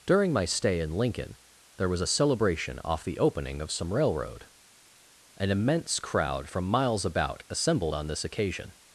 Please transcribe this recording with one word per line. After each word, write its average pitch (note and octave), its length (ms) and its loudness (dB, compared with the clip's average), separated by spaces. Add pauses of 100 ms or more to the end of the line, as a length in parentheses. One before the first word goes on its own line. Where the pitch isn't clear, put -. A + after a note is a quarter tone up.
During F#3+ 280 4
my G2+ 120 4
stay F#2 340 2
in D#2+ 120 -2
Lincoln G#2 460 -2 (400)
there F#2 120 2
was F2+ 120 0
a F2 60 0
celebration G#2+ 760 2
off D#2+ 200 -2
the E2+ 160 -4
opening D2 420 0
of D#2 100 -6
some F2 220 -4
railroad. E2+ 520 -2 (920)
An G2 120 0
immense A2+ 500 2
crowd C#2 480 -2
from F#2 200 -4
miles A2+ 400 0
about E2 440 -2
assembled F2+ 460 0
on D2+ 160 -4
this D2+ 160 -4
occasion. F#2 480 -4 (240)